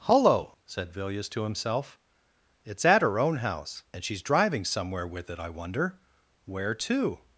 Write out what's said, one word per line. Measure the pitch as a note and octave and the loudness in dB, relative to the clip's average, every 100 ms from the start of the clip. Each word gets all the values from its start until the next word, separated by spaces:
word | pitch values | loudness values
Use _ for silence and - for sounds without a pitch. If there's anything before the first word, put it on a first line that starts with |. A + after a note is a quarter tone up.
'Hullo!' | - B3+ A#3 A2 D2+ _ | 6 6 8 4 0 _
said | - - F2+ | -10 -8 -6
Villiers | F#2 G2 G2+ G2+ | -6 -4 -4 -6
to | A#2 | -4
himself, | G#2+ G#2 A2+ A#2+ - - _ _ _ _ _ _ | -4 -4 -2 -4 -4 -18 _ _ _ _ _ _
'it's | - G#2 | -14 2
at | D#3+ G#3 | 6 6
her | C#3 G#2 | 6 2
own | D3 D3 | 2 0
house, | A2+ D#2+ D2 - _ | -4 -4 -8 -16 _
and | F2+ | -10
she's | - G2 | -8 -8
driving | - D3 G#3 C3 | 0 2 2 0
somewhere | F#2 G#2+ F#2 F#2 F2 | -2 -4 -2 -4 -4
with | F2 F2 | -8 -8
it, | E2+ | -8
I | E2 | -8
wonder | E2 E2+ G#2+ F3+ - _ _ _ _ | -8 -6 -2 -2 -4 _ _ _ _
where | - F#2+ G2 | -10 -4 -4
to? | A2+ - C4 G#3 E2+ _ | -4 -2 0 0 -4 _